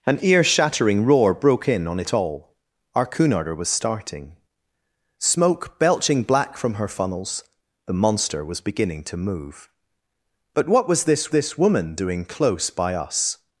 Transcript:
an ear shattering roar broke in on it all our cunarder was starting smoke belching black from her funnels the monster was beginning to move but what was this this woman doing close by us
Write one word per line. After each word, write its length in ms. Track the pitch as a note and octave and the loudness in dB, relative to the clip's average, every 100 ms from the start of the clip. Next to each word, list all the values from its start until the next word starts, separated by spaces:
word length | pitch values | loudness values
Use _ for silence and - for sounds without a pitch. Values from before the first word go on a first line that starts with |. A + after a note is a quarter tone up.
an 120 | - C#3 | 0 0
ear 200 | F#3 F3+ | 4 4
shattering 640 | D#3+ - D3+ - A2 G2+ | 4 2 2 2 2 4
roar 280 | A#2 C#3+ G#2 | 4 6 4
broke 360 | F2+ C#3+ B2 - | 4 4 4 0
in 180 | G#2+ E2+ | 0 -2
on 120 | F2+ | -4
it 140 | - | -2
all 420 | A2+ F2 D2 _ _ _ _ _ | -2 -2 -8 _ _ _ _ _
our 100 | A#2+ | -4
cunarder 500 | B2+ - D#3+ F#2+ D#2+ | -2 0 2 2 -2
was 140 | D#2+ F2 | -6 -4
starting 640 | - A2+ A2 - D2 C#2+ E2 _ _ _ _ _ _ _ _ | -2 -4 -6 -8 -14 -14 -20 _ _ _ _ _ _ _ _
smoke 580 | - - F3 E3+ - _ | -2 2 2 0 -6 _
belching 460 | D#3+ F3 - C#3 | 2 2 2 0
black 340 | A2 C3 - - | 2 0 0 -4
from 180 | B2 | -4
her 120 | G#2 G2+ | -4 -6
funnels 560 | - F#2+ F#2 F#2+ - - _ _ _ | -4 -4 -4 -8 -10 -12 _ _ _
the 80 | - | -6
monster 500 | F#2 A2 G#2+ - D2+ | 0 2 0 -2 -6
was 180 | D2+ F2 | -6 -6
beginning 420 | G#2 G2+ G2+ D#2 | -6 -4 -4 -4
to 140 | D2+ F2 | -10 -6
move 520 | F#2+ F2+ C#2+ - - _ _ _ _ _ _ _ _ | -6 -6 -10 -16 -20 _ _ _ _ _ _ _ _
but 120 | - D3 | -4 2
what 200 | A#3+ B3+ | 2 2
was 160 | E3+ | 0
this 280 | - D3 - | 2 0 2
this 280 | D3+ C#3 - | 0 0 0
woman 380 | G3 D3+ E2 | 2 2 -2
doing 300 | D#2+ F#2 F2+ | -4 -4 -4
close 460 | E2+ - C#3+ F2+ - | -6 -2 0 0 -6
by 240 | - F2+ | -2 -2
us 440 | F2+ D2 - - - _ _ | -2 -4 -4 -6 -8 _ _